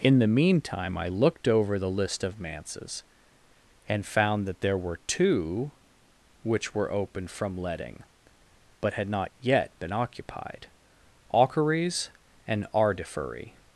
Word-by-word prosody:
In 130 +1 +8
the 115 -3 +6
meantime 125 - +3
I 85 +1 -3
looked 135 - +2
over 105 -3 +4
the 95 -1 -2
list 95 -1 -2
of 95 +2 -4
Manses 80 -4 -9 0.8
and 105 -1 -1
found 105 -1 +2
that 90 -2 -7
there 100 0 +2
were 90 -2 -6
two 130 - +2 0.7
which 110 -1 -1
were 105 -1 -1
open 100 -2 -4
from 100 +2 -5
letting, 90 -3 -7 0.8
but - - 0
had 100 - -2
not 100 -2 -2
yet - - +3
been - - -6
occupied, - - -6 0.7
Aucheries 155 +8 +3 0.4
and 105 -2 -1
Ardiffery. 105 -4 0
105 Hz, 130 wpm, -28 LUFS, 95-115 Hz, 0.8 s, In